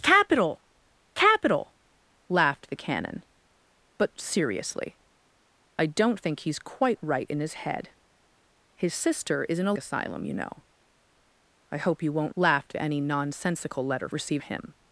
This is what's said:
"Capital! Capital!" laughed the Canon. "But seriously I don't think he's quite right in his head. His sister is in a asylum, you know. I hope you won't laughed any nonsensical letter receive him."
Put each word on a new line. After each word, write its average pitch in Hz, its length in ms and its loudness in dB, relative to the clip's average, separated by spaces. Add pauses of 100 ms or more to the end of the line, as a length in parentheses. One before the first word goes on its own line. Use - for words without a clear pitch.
"Capital! 320 600 4 (540)
Capital!" 381 580 4 (560)
laughed 160 400 2
the - 60 -6
Canon. - 480 -6 (760)
"But - 220 0
seriously - 760 -4 (800)
I 165 80 2
don't 208 340 2
think 156 220 -4
he's 156 180 -4
quite - 420 -2
right 143 280 -2
in 147 100 -2
his 156 140 -4
head. - 360 -6 (880)
His 175 180 -2
sister - 520 -2
is 165 140 -2
in 190 80 0
a 202 100 0
asylum, - 460 -6
you - 100 -6
know. - 280 -8 (1080)
I 147 80 -6
hope 160 240 -2
you 151 100 -2
won't 151 240 -2
laughed 160 400 2
any 151 240 -2
nonsensical 143 880 -2
letter 131 280 -4
receive 147 280 -4
him." - 340 -10 (180)